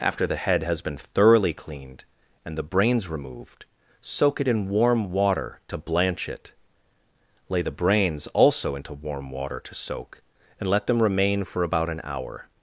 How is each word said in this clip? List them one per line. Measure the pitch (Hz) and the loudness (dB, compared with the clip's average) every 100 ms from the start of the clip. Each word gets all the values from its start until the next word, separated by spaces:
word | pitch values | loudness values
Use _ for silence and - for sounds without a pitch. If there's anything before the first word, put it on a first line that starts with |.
After | 92 - | -2 0
the | 90 | -2
head | 78 - 87 | 0 2 0
has | 82 82 | 0 -4
been | - 71 | -4 -8
thoroughly | - - 107 113 92 | -6 4 6 6 4
cleaned, | 80 - 71 67 65 - _ _ _ | -4 -10 -12 -12 -18 -20 _ _ _
and | 85 78 | -8 -6
the | |
brains | 76 92 110 123 95 | -2 0 2 0 -2
removed, | 78 67 62 - _ - _ _ _ | -8 -8 -12 -16 _ -20 _ _ _
soak | - - 147 143 | -8 0 0 2
it | 135 | 0
in | 113 98 | 0 2
warm | 101 120 120 98 | 2 4 2 0
water | 92 98 85 60 - - | 2 2 2 -4 -12 -10
to | 85 | -10
blanch | 82 82 92 87 - | -2 2 2 0 -8
it. | 62 - _ _ _ _ _ _ _ _ _ _ | -10 -14 _ _ _ _ _ _ _ _ _ _
Lay | 92 | -2
the | 80 | -2
brains | 73 87 107 92 76 - | 0 2 4 2 -2 -4
also | - 135 - 80 | 4 4 4 -4
into | 69 69 | -4 -8
warm | 73 76 69 69 | -8 -6 -6 -8
water | 65 67 65 | -6 -6 -6
to | - | -8
soak, | - - 65 62 - _ _ _ _ | -8 -6 -8 -10 -20 _ _ _ _
and | 98 | 0
let | 101 - | 0 2
them | 120 | 2
remain | 110 95 98 101 | 2 4 2 0
for | 95 92 | -2 -2
about | 87 85 82 | 0 0 0
an | 80 | -4
hour. | - 71 60 55 - _ | -6 -8 -8 -12 -18 _